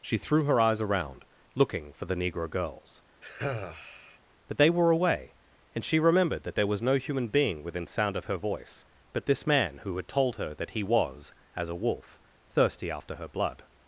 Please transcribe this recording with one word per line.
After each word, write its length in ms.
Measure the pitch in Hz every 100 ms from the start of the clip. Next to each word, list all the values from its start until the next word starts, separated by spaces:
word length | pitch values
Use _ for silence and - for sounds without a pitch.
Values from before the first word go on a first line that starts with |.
She 160 | - 110
threw 280 | - 156
her 140 | 143 127
eyes 220 | 113 107
around, 440 | 104 98 73 65 - _ _
looking 380 | - - 90 73
for 120 | -
the 100 | 90
negro 340 | 90 90 87 82
girls; 540 | 92 82 67 - - _ _ - - 139 117 92 76 - - - - _ _ _
but 120 | -
they 120 | 151
were 220 | 170 170
away, 420 | 165 175 85 64 _ _ _ _
and 100 | 123
she 140 | - 160
remembered 460 | 165 180 175 85
that 120 | 90
there 120 | 98 104
was 160 | 101
no 140 | 120 135
human 320 | - 135 117
being 340 | 139 131 78
within 240 | 78 87 85
sound 280 | - 104
of 120 | 92 -
her 100 | 95
voice 480 | 104 85 - - - _ _
but 100 | -
this 220 | - 135 -
man 320 | 143 90 69
who 180 | 101 90
had 100 | -
told 300 | 139 131 110
her 160 | 82
that 180 | 76 87
he 120 | 113
was 500 | 98 113 76 71 71 - _ -
as 140 | 85
a 40 |
wolf 460 | 87 117 - - - _ _
thirsty 460 | _ - 123 - 87
after 240 | 76 -
her 140 | 78 80
blood! 360 | 95 92 65 - _